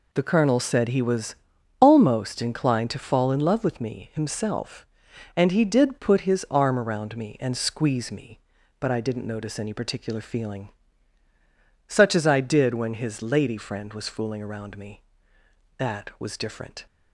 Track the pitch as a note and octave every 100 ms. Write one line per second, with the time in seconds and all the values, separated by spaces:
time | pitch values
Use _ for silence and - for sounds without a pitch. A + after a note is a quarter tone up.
0 | _ - - E3+ D3 B2 - B2+ A#2+ C3
1 | A#2+ A#2+ A2 - _ _ _ _ C4+ D#4
2 | E3 A2+ G2+ - A#2 A2+ C3 A2+ A#2 C#3
3 | - C3 C3 C3+ D3+ A3 F#3+ - A2+ G#2+
4 | - - D3+ - A3 D3 - - _ _
5 | _ - - - F3+ F#3+ G#3 A3+ C#4+ C4
6 | - G3 F#3+ F#3+ - C#3 C#3 B2+ A2+ G#2+
7 | G#2+ A2+ A2 G#2+ B2+ B2 - - D#3 B2+
8 | - G2+ - - _ _ _ _ C3 B2
9 | A2+ A#2+ G#2 A2 G#2+ - G#2+ G#2+ A#2 -
10 | - A2 - A#2+ A2 G2+ G2 _ _ _
11 | _ _ _ _ _ _ _ _ _ -
12 | G3+ F3+ D3+ C#3 C3 D3+ B2+ A#2 A2+ A2
13 | A#2 G#2+ A2+ D3 C3+ G#2+ - G2+ G#2 G#2+
14 | - - A2 G#2+ G#2 G#2 G#2 G2+ G2+ G2+
15 | _ _ _ _ _ _ _ - B2+ G#2
16 | - - A2 - A2 - - - - _
17 | _